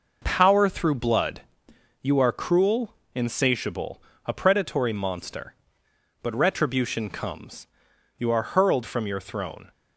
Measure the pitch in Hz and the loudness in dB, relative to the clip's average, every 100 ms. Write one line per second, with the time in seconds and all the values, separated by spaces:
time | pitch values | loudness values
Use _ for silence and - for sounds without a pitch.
0 | _ _ - - 185 202 202 - 165 139 | _ _ -4 4 6 6 4 2 0 0
1 | 120 110 80 78 - _ _ _ _ _ | 2 2 0 -6 -20 _ _ _ _ _
2 | 131 143 123 - - 180 196 226 233 _ | 0 2 2 0 0 2 2 0 -4 _
3 | _ 127 120 - 131 123 - 87 80 - | _ -4 -4 0 0 0 -4 -6 -8 -10
4 | _ _ - - 190 202 180 139 123 104 | _ _ -8 2 2 2 0 -2 -2 -2
5 | 95 90 - - - _ _ _ _ _ | -4 -6 -10 -12 -14 _ _ _ _ _
6 | _ _ 120 113 175 - 139 131 123 - | _ _ -6 0 0 2 -2 0 -2 -4
7 | 107 - 101 80 - - - _ _ _ | -6 -6 -6 -8 -12 -18 -20 _ _ _
8 | _ _ 117 113 110 190 196 139 113 123 | _ _ 0 0 2 4 4 2 0 -4
9 | 107 98 - 110 90 - 98 _ _ | -2 -4 -6 -6 -6 -10 -18 _ _